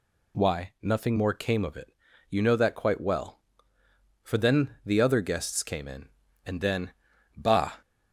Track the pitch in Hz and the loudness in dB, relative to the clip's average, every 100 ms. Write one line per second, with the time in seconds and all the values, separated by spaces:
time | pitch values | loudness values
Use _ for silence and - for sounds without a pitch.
0 | _ _ _ - 98 87 92 _ 98 110 | _ _ _ 0 0 0 -8 _ -2 -2
1 | 120 113 107 101 - 113 87 - - _ | 0 0 0 -2 -2 -2 -2 -8 -18 _
2 | _ _ _ 98 110 117 113 - 110 - | _ _ _ 0 2 4 2 2 -2 0
3 | 95 82 - - _ _ _ _ _ _ | -2 -2 -4 -16 _ _ _ _ _ _
4 | _ _ - 113 117 147 139 - 101 104 | _ _ -4 0 4 2 0 -6 0 4
5 | 127 131 90 85 - - - 80 69 67 | 4 2 0 -4 -4 -6 -6 -8 -8 -12
6 | 69 _ _ _ - 90 98 95 90 _ | -16 _ _ _ -10 -2 -2 -2 -6 _
7 | _ _ _ - 90 110 73 - _ _ | _ _ _ -4 2 2 2 -8 _ _
8 | _ | _